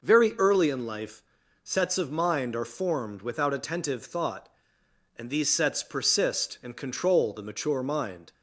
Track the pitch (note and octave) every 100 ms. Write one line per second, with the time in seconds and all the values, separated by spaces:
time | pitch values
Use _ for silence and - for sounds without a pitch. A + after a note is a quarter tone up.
0 | C3 A#3 A3 A3 G3 G3 D#3+ C3 A#2 G#2+
1 | A2 - _ _ _ _ - F#3+ F3+ -
2 | C#3+ D#3 F3 D3+ B2 A#2 A#2 - F#3 D3+
3 | A2 G2+ A2 A#2 C#3+ C#3 C#3 E3+ D3+ B2
4 | - E3+ D3 F#2+ - _ _ _ _ _
5 | _ - A#2+ D3 C#3+ - D3+ - - C#3
6 | - - D#3+ G#2+ - - B2 A#2 C3 A2+
7 | F3+ F3 A#2 G2+ G2+ - D3+ C3+ C3 D3+
8 | A2+ F2+ E2+ _